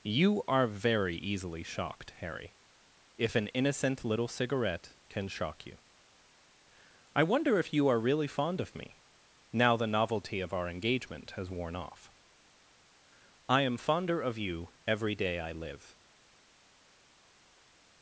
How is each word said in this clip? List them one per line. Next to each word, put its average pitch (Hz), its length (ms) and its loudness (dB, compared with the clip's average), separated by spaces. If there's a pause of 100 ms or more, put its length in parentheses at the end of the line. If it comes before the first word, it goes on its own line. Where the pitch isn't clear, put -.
You 180 440 4
are 131 180 6
very 104 500 2
easily 90 460 -4
shocked, - 600 -6
Harry, 80 340 -8 (640)
if 113 160 0
an 107 140 2
innocent 135 540 0
little 117 240 0
cigarette 120 680 -2 (140)
can 98 180 -4
shock 82 400 -6
you. 60 100 -14 (1400)
I 139 60 6
wonder 220 380 4
if - 120 -2
you 147 160 4
are 120 120 4
really 143 260 2
fond 151 360 -2
of - 120 -8
me, - 280 -14 (520)
now 120 240 6
the 113 80 2
novelty 107 560 2
of 90 120 -4
our 90 140 0
engagement 90 640 -4
has 95 200 -8
worn 87 240 -6
off?" - 340 -10 (1400)
"I 131 140 6
am 123 160 2
fonder 170 420 0
of 117 200 -2
you 87 340 -4 (140)
every 107 260 0
day 90 260 0
I 82 120 -6
live." 80 440 -10 (2000)